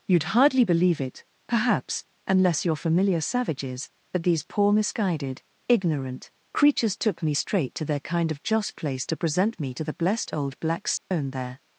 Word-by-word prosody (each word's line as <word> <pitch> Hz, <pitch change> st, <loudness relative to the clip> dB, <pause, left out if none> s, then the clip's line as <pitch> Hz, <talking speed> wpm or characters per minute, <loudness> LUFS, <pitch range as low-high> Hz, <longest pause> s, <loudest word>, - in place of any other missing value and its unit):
"You'd 175 Hz, -3 st, +3 dB
hardly 260 Hz, +1 st, +6 dB
believe 175 Hz, -5 st, +3 dB
it, 130 Hz, -1 st, -6 dB, 0.2 s
perhaps, 240 Hz, +1 st, 0 dB, 0.2 s
unless 185 Hz, -4 st, +3 dB
you're 165 Hz, -2 st, +2 dB
familiar 170 Hz, +3 st, +2 dB
savages, 140 Hz, -, -3 dB, 0.2 s
but 180 Hz, -2 st, -1 dB
these 165 Hz, -4 st, +1 dB
poor 205 Hz, +2 st, +2 dB
misguided, 180 Hz, -, -1 dB, 0.2 s
ignorant 155 Hz, -, 0 dB, 0.2 s
creatures 240 Hz, -8 st, +3 dB
took 215 Hz, -6 st, -1 dB
me 155 Hz, -3 st, 0 dB
straight 145 Hz, -1 st, -1 dB
to 155 Hz, -, -2 dB
their 145 Hz, -1 st, -1 dB
kind 170 Hz, 0 st, -1 dB
of 145 Hz, -2 st, -5 dB
joss 220 Hz, -1 st, 0 dB
place 135 Hz, -4 st, -4 dB
to 160 Hz, -, -2 dB
present 180 Hz, +7 st, 0 dB
me 135 Hz, -4 st, -4 dB
to 155 Hz, -, -4 dB
the 155 Hz, 0 st, -5 dB
blessed 190 Hz, +7 st, -1 dB
old 140 Hz, -3 st, -3 dB
black 165 Hz, +4 st, -2 dB
stone 150 Hz, -8 st, -1 dB
there. 130 Hz, -1 st, -6 dB
165 Hz, 175 wpm, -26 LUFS, 145-200 Hz, 0.2 s, hardly